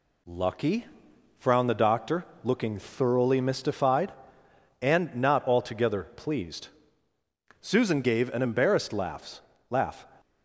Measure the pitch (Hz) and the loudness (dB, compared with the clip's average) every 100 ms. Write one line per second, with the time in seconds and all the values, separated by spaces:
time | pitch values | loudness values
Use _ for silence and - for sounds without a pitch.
0 | _ _ - 87 92 - 143 226 - - | _ _ -14 -2 -2 0 -2 -2 -6 -20
1 | - _ _ _ 131 123 123 107 110 117 | -20 _ _ _ 2 4 2 2 2 2
2 | - 170 - - 113 127 113 101 - - | -2 -6 -6 -8 -4 -2 -4 -6 -12 -2
3 | 127 123 123 131 131 131 156 - 135 131 | 2 2 2 2 0 -2 -4 0 2 2
4 | 190 - - _ _ _ _ _ 127 170 | -2 -8 -20 _ _ _ _ _ 0 2
5 | 160 120 135 143 - 123 - 113 117 101 | 0 0 2 2 2 0 0 0 0 0
6 | 82 - - 147 85 - - _ _ _ | -6 -10 -6 -4 -6 -12 -16 _ _ _
7 | _ _ _ _ _ - - 208 220 147 | _ _ _ _ _ -20 0 2 2 2
8 | 123 113 123 120 127 113 156 190 - 104 | 2 2 0 0 -2 2 2 2 -2 -4
9 | 87 73 - - _ _ _ 127 92 - | -4 -8 -16 -20 _ _ _ -2 -2 -6
10 | - - _ _ | -20 -20 _ _